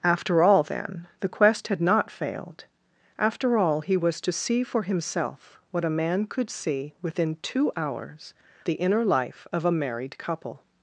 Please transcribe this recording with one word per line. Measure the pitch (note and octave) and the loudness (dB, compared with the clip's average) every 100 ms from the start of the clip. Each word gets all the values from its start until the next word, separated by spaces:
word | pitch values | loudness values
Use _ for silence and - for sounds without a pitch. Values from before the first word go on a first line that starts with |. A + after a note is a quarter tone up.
After | F3 F3 - E3+ | 4 2 4 4
all | F3+ F#3+ | 6 6
then | D3 - - E3+ E3+ _ | 4 -4 -6 -10 -14 _
the | F#3+ | -6
quest | - G#3 A3 - | 4 4 4 -4
had | F3+ | 0
not | E3+ G#3+ - | 2 2 0
failed. | - C#3 F#2+ - - - _ _ _ _ - | -4 -6 -4 -10 -16 -20 _ _ _ _ -2
After | G#3+ - B3+ | -2 0 0
all | A#3 F3+ D3+ | 4 2 0
he | E3+ | 0
was | F#3 E3+ E3 | 2 2 0
to | - | -4
see | E3 - A#3+ | -4 -2 -2
for | B3 A3+ | 0 -4
himself | E3+ F#3 - F3+ C3+ C3+ - - _ | -2 -4 -2 -4 -4 -6 -20 -20 _
what | F3 | -4
a | E3 | -2
man | D#3 D#3+ F#3 | 0 0 0
could | G#3 - A#3 | -2 -4 -4
see | - E3+ C3+ C#3+ _ | -4 -4 -4 -6 _
within | E3+ E3 E3 D#3+ | -6 0 -2 -2
two | - B3+ D4 | -4 -2 -2
hours, | - D3+ A#2+ A2 D3+ - _ _ _ - | -2 -4 -4 -10 -14 -20 _ _ _ -6
the | |
inner | D#3 F3+ G#3+ | 0 0 2
life | A3+ C3+ B2 - - | 4 2 0 -8 -6
of | F3 | 0
a | F3 | 2
married | E3+ C#3 A#2 C3+ - | 2 0 -4 -6 -8
couple. | - E3 B2 - _ _ | -6 -6 -8 -12 _ _